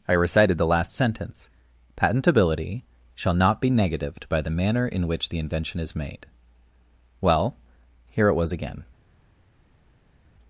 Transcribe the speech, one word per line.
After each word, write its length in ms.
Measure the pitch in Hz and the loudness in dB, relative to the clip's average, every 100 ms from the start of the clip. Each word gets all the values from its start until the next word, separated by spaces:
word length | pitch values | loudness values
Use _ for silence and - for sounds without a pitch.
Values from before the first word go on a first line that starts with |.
| - | 0
I 60 | |
recited 440 | 87 87 107 104 85 | 2 4 4 4 2
the 80 | |
last 300 | 82 85 85 | 2 2 0
sentence, 520 | - 123 107 - - - _ _ _ _ | -2 -2 -2 -10 -12 -18 _ _ _ _
"Patentability 840 | - 87 120 151 123 87 80 87 110 _ _ _ | -2 0 2 2 4 2 0 -4 -8 _ _ _
shall 220 | - 95 | -6 -2
not 260 | 87 92 110 | 2 2 2
be 80 | 131 | 0
negatived 580 | 123 92 76 71 - - | 2 0 -2 -6 -8 -4
by 120 | 80 | -2
the 80 | 76 | 0
manner 380 | 82 98 120 123 | -2 0 0 -2
in 180 | 95 | -2
which 240 | 85 82 - | -2 -2 -4
the 80 | 85 | -6
invention 420 | 78 80 80 85 | -4 -4 -4 -6
is 160 | 80 | -6
made." 300 | 82 71 - - _ _ _ _ _ _ _ _ _ | -6 -8 -12 -20 _ _ _ _ _ _ _ _ _
Well, 340 | 92 80 107 - _ _ _ _ _ | 2 2 0 -6 _ _ _ _ _
here 180 | - 104 | 2 2
it 80 | |
was 160 | 80 82 | 2 -2
again. 340 | 82 65 - - _ _ _ _ _ _ _ _ _ _ _ _ _ _ _ | -4 -10 -12 -18 _ _ _ _ _ _ _ _ _ _ _ _ _ _ _